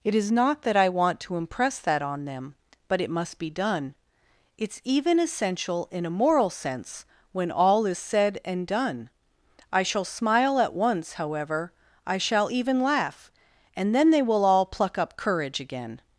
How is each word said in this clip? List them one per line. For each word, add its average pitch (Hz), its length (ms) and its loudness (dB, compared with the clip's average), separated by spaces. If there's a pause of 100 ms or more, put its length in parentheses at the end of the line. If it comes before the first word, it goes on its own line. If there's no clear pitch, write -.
It 214 120 0
is 208 160 2
not 247 320 2
that 214 140 2
I 190 120 6
want 180 320 0
to - 140 -6
impress 240 440 -2
that 151 220 0
on 143 240 -6
them, 135 300 -10 (320)
but 185 140 0
it 170 80 -2
must 170 280 -6
be 160 140 -8
done... 165 420 -4 (640)
it's - 260 -8
even 294 360 2
essential 185 720 -2
in 175 160 -4
a 170 100 -4
moral 254 320 4
sense, - 560 -8 (280)
when 180 180 -2
all 196 340 4
is 180 140 -2
said 202 440 0
and 180 220 -4
done. 180 460 -4 (600)
I 190 120 2
shall 185 220 -2
smile 247 520 2
at 233 160 2
once, 196 480 -2
however, 156 500 -4 (360)
I 185 100 -2
shall 208 340 0
even 254 300 0
laugh, 254 500 -2 (460)
and 202 180 0
then 311 160 6
they 311 120 6
will 214 240 2
all 190 180 6
pluck 185 320 -2
up 175 220 -4
courage 156 420 -2
again... 123 400 -10 (180)